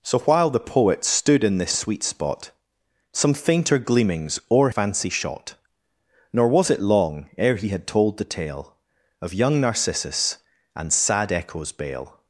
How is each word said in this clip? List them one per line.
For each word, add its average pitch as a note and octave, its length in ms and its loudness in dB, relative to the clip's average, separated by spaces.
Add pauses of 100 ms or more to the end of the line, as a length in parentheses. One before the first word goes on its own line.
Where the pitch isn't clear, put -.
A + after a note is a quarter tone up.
So - 160 0
while D#3+ 300 2
the B2 100 0
Poet G#2+ 440 2
stood - 400 2
in G2 140 2
this F2+ 200 -2
sweet - 260 -4
spot, - 480 -6 (640)
Some D3 200 2
fainter E3 440 2
gleamings G#2 600 0 (100)
o'er C3 200 4
fancy G2+ 420 -2
shot; - 440 -8 (800)
Nor A#2+ 140 4
was E3+ 220 2
it - 100 2
long F2 580 0
ere A#2+ 180 2
he G2+ 120 -6
had F#2+ 180 -4
told G#2+ 320 0
the G#2 60 -4
tale D2 500 -8 (480)
Of F2 100 -8
young B2+ 260 2
Narcissus, - 760 -2 (400)
and D#2 160 -4
sad G#2 400 0
Echo's E2 400 -6
bale. C2 460 -10 (100)